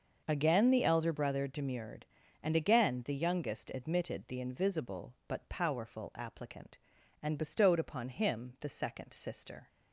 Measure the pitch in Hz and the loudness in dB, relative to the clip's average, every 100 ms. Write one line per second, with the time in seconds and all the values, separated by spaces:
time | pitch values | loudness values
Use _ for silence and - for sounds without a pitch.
0 | _ _ - 151 156 175 247 254 - 165 | _ _ -4 2 4 6 6 6 4 4
1 | 160 151 143 139 139 147 139 123 113 117 | 2 2 0 0 -2 -2 -2 -4 -6 -12
2 | - _ _ _ 156 160 156 233 175 123 | -18 _ _ _ 0 0 4 4 4 0
3 | 120 139 165 180 131 110 - 127 151 175 | -4 -2 0 0 -2 -4 -6 -6 -2 -2
4 | - 98 117 127 127 127 196 170 120 92 | -2 -6 -6 -6 -6 0 0 0 -4 -8
5 | 110 - _ - _ - 170 127 110 - | -10 -18 _ -8 _ -2 -2 -2 -6 -8
6 | 98 - 120 - 123 - - - _ _ | -10 -8 -10 -10 -12 -12 -16 -20 _ _
7 | _ _ 151 147 156 - 196 170 - 139 | _ _ -4 -2 -2 4 6 4 0 -6
8 | 123 120 208 113 127 - 143 - 120 - | -8 -2 -2 -2 -8 -10 -6 -2 -4 -6
9 | - - - - - - - _ _ | -6 -4 -4 -6 -10 -14 -18 _ _